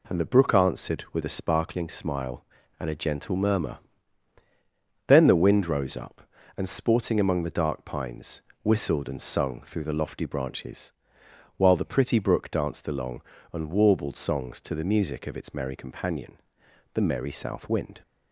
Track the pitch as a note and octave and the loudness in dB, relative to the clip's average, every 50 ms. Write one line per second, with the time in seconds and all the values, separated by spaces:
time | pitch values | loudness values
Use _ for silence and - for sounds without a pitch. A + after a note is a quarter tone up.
0 | _ - G2 E2+ E2 - - B2+ - - - G2+ F#2 F#2 C2+ - - - E2 D#2 | _ -4 -2 -2 -2 4 4 4 6 6 4 4 4 4 2 -2 -4 -4 -4 -6
1 | - - - E2 D2+ D2 - - - - D#2+ D#2+ D#2+ - - F2+ E2+ D#2 - - | -6 -6 -6 -4 -2 -2 -4 -4 0 0 0 0 0 -2 -4 -6 -6 -6 -8 -6
2 | - D#2 C#2+ C#2 C2 B1+ B1+ - _ _ _ _ _ _ _ _ D#2+ D#2 D#2 - | -4 -4 -4 -4 -4 -6 -8 -10 _ _ _ _ _ _ _ _ -6 -6 -6 -4
3 | - D#2+ D2+ C#2+ - - F#2+ F#2 G2 G2+ G2+ F#2+ D2+ A#1+ A1+ - _ _ _ _ | -4 -4 -4 -4 -4 -4 -2 0 0 0 0 0 -2 -4 -8 -14 _ _ _ _
4 | _ _ _ _ _ _ _ - _ _ _ _ _ _ _ _ _ _ _ _ | _ _ _ _ _ _ _ -20 _ _ _ _ _ _ _ _ _ _ _ _
5 | _ - C3+ D#3+ E3+ B2+ F#2+ E2 F2 G2+ G#2 G#2 F#2 E2 D#2 C#2+ C2+ C2+ - B1+ | _ 6 8 8 8 8 6 6 6 6 6 4 2 0 -2 -2 -2 -4 -6 -8
6 | A1 G1+ _ - - _ _ _ - - _ - F#2+ F2+ - - - - A2+ A#2+ | -8 -10 _ -20 -20 _ _ _ -20 -16 _ -6 -4 -4 -4 -2 2 2 2 2
7 | - - A#2 G#2+ G2 F#2+ F2+ F2+ E2+ E2 - F2+ E2 D#2 C2+ - _ - - D2 | 2 0 0 2 2 2 2 0 -2 -2 -2 0 0 0 -2 -4 _ -8 -6 -6
8 | C2 A#1+ A#1 A1+ A1+ - - - _ _ _ _ _ G#2 A2+ A2 - - E2+ D2 | -6 -6 -8 -12 -12 -12 -14 -14 _ _ _ _ _ 2 2 2 2 0 0 0
9 | C#2 A#1+ C2+ C2 - - - E2+ C#2+ C2 B1 A#1+ - - - E2 D2+ D#2 D2+ D#2 | 0 -6 -8 -6 -6 -2 0 0 0 -2 -4 -10 -14 -8 -8 -6 -4 -2 -2 -2
10 | D#2 - - - E2 D2 - C#2+ C2 B1+ - - - A#1 A1+ - - - _ _ | -2 -4 -4 -8 -6 -4 -4 -4 -6 -6 -8 -10 -12 -10 -12 -12 -14 -14 _ _
11 | _ _ _ _ _ - - - - _ _ _ G2 F#2 F#2 D#2+ E2 _ - C3+ | _ _ _ _ _ -20 -20 -20 -20 _ _ _ 6 6 6 4 2 _ 0 0
12 | B2+ - B2+ A2 G2+ G#2 F2+ - - - - E2 D2 D2 - - - E2+ D2 C2+ | 2 2 2 2 4 4 2 2 2 -2 -2 -2 -2 -2 -4 -6 -8 -6 -4 -4
13 | B1 B1+ B1 B1+ _ - - - - _ - E2 D#2+ D2+ E2+ G2+ G#2+ G#2+ F#2+ D2 | -4 -6 -8 -10 _ -20 -20 -20 -20 _ -8 -6 -6 -2 2 4 6 6 6 4
14 | D#2 C#2+ C2+ - - - D#2+ C#2 B1+ B1 A#1+ - - - - D2+ D#2+ F#2 G#2+ G#2+ | 0 -6 -6 -4 -2 -2 -2 -2 -4 -8 -12 -14 -8 -6 -4 -4 0 0 2 0
15 | G2 D2+ C2+ - - - C2+ - - - - C#2+ C2 C2+ C2+ - - B1+ - - | 0 -2 -6 -8 -8 -8 -8 -8 -12 -8 -6 -6 -6 -6 -6 -8 -10 -14 -10 -6
16 | - F#2 E2+ C#2+ A1+ G1+ - _ _ _ _ _ _ _ _ _ _ _ _ A2 | -4 -4 -4 -4 -8 -12 -18 _ _ _ _ _ _ _ _ _ _ _ _ 0
17 | G#2 E2 C#2 B1 B1+ C#2+ C#2+ - - A#1 G#1+ A1+ - - A2+ G2+ B1 - - - | 0 0 0 -2 -4 -6 -8 -6 -6 -6 -8 -8 -4 -2 -2 -2 -2 -6 -14 -20
18 | _ _ _ _ _ _ | _ _ _ _ _ _